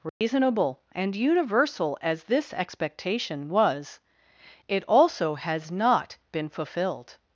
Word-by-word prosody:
Reasonable 225 - 0
and 190 +2 -2
universal 275 - +2
as 160 0 -2
this 265 - -1
expectation 160 -2 -4
was, 165 -8 +1 0.7
it 195 -1 0
also 220 - +5
has 160 +1 -4
not 225 +7 +2
been 155 -2 -4
fulfilled. 160 -3 -5
185 Hz, 105 wpm, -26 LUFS, 160-235 Hz, 0.7 s, also